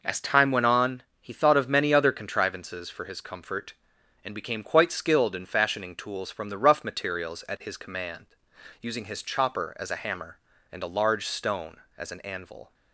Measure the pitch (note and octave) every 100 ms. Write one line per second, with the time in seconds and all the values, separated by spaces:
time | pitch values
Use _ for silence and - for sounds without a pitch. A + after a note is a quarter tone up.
0 | D3+ - - C#3 C#3 B2+ A#2+ B2 B2+ B2+
1 | _ _ - A2+ D3+ C#3+ B2 C#3+ D3 D3
2 | C#3 - G#2 G#2+ F#2+ F#2 - F2 F2 -
3 | F#2 F#2 - F2+ - F#2+ - - _ _
4 | _ _ G2 G#2 - A2 G#2 D#3 F3 -
5 | - D3+ A2+ F#2 F#2 A2 G#2+ - F2+ F2
6 | G#2+ G2 F#2+ - G#2 G2+ C3 D3 - -
7 | G2 F2 E2 E2+ - G2 G#2+ F#2 - F#2
8 | F2+ E2 - _ _ - - - A#2 A#2
9 | G2+ - - - C3 - E2 - F#2 F2+
10 | A2 F2+ E2 - _ _ _ F2+ F2 F#2+
11 | G#2+ A2 - - A2+ G2 D#2+ - _ -
12 | D#2 F2+ G2 F#2+ F2+ A1+ - _ _